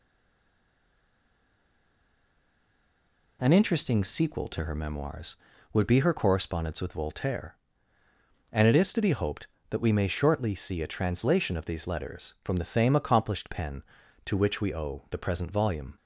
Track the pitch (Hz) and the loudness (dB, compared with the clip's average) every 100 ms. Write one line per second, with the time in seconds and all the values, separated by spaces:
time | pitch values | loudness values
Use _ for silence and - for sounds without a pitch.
0 | _ _ _ _ _ _ _ _ _ _ | _ _ _ _ _ _ _ _ _ _
1 | _ _ _ _ _ _ _ _ _ _ | _ _ _ _ _ _ _ _ _ _
2 | _ _ _ _ _ _ _ _ _ _ | _ _ _ _ _ _ _ _ _ _
3 | _ _ _ _ 127 180 214 165 - 113 | _ _ _ _ 4 6 4 0 2 0
4 | 95 - 160 - 69 - 82 76 76 73 | 0 0 -2 -2 -6 -4 -4 -4 -4 -6
5 | 71 78 80 - _ _ _ 110 104 123 | -8 -8 -8 -10 _ _ _ -2 4 4
6 | 170 156 101 92 - 85 82 - 90 - | 2 2 2 2 0 -2 -4 -4 -6 -4
7 | 78 - 135 120 85 _ _ _ _ _ | -6 -4 -4 -4 -10 _ _ _ _ _
8 | _ _ _ _ _ 113 110 135 190 - | _ _ _ _ _ 4 6 6 4 2
9 | 202 - 78 - - _ _ 107 117 104 | 2 2 -2 -4 -14 _ _ 0 2 4
10 | 98 - 147 165 117 95 - 90 76 - | 2 2 2 2 -2 -4 -4 -4 -4 -2
11 | 92 90 120 185 - 85 - 82 87 85 | -2 0 0 0 0 -4 -4 -6 -4 -6
12 | - - - _ - 90 82 117 117 143 | -6 -10 -12 _ -2 -2 0 2 2 2
13 | - 117 - 98 - - 76 69 - - | 4 2 2 -6 -6 -6 -6 -8 -14 -20
14 | _ _ - 98 101 - 101 80 76 67 | _ _ -4 0 0 0 -4 -2 -6 -8
15 | _ - - 87 85 101 107 78 67 - | _ -6 -4 -4 -2 0 0 -2 -8 -16